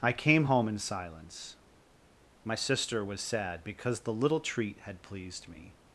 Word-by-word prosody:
I 120 +1 +4
came 155 +5 +6
home 125 -5 +4
in 105 -1 -4
silence. 85 -5 -8 0.9
My 110 +1 -2
sister 115 -3 0
was 100 -1 -6
sad 90 -7 -4
because 115 +3 -4
the 115 - -4
little 145 +8 +2
treat 110 -8 -3
had 100 -4 -13
pleased 90 -1 -12
me. 85 +3 -19
105 Hz, 160 wpm, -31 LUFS, 95-120 Hz, 0.9 s, came